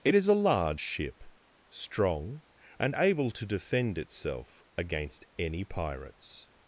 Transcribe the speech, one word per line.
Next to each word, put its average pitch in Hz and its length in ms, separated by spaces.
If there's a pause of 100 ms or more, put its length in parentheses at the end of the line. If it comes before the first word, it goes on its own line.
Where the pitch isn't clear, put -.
It 147 120
is 196 120
a 208 140
large 90 400
ship, - 460 (460)
strong 95 720 (360)
and 139 180
able 147 340
to 110 160
defend 107 500
itself - 680 (120)
against 80 480 (140)
any 85 260
pirates. - 840 (200)